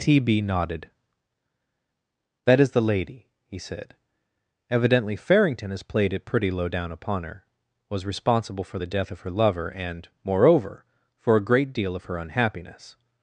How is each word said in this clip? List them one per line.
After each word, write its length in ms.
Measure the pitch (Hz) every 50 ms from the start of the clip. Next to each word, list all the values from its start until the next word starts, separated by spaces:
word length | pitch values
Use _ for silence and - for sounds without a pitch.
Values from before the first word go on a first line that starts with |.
T 160 | - 156 147
B 240 | 139 123 117 110 107
nodded. 480 | 104 98 95 90 85 82 82 80 - _ _ _ _ _ _ _ _ _ _ _ _ _ _ _ _ _ _ _ _ _ _ _ _ _ _ _ _ _ _ _ _
"That 140 | 123 127 135
is 120 | 143 127
the 100 | - 123
lady," 480 | 113 110 104 95 87 73 127 127 _ _ _ _ _
he 140 | _ 101 90
said. 340 | - - - - - _ - _ _ _ _ _ _ _ _ _ _ _ _ _ _
"Evidently 480 | _ 123 120 120 120 127 123 107 104 104
Farrington 540 | - - - 180 214 214 170 123 - 107 98
has 140 | 98 95 -
played 280 | - - 110 104 92
it 140 | 92 92 _
pretty 240 | - - - 101 95
low 180 | 92 90 87
down 240 | 87 92 90 87 85
upon 320 | 82 80 - 110 101 92 85
her; 220 | 80 80 95 _ _ _ _ _ _ _ _ _
was 160 | _ 104 98 90
responsible 600 | 101 95 - _ 120 120 113 110 - 101 95 90
for 160 | - -
the 100 | 95 90
death 240 | 87 95 98 95 -
of 80 | 95 -
her 120 | - 92
lover, 380 | 87 110 113 107 90 85 82 85
and, 380 | - 95 92 87 85 85 87 - _ _ _
moreover, 640 | 95 95 95 113 156 170 147 101 - - - _ _ _ _ _ _ _
for 180 | _ _ 123 110
a 80 | 107 101
great 300 | 107 120 131 143 135 131
deal 240 | 120 101 92 90
of 80 | 90 -
her 120 | - 90
unhappiness. 760 | 85 85 80 76 123 120 107 - 87 - 69 - - - - - _ _ _ _ _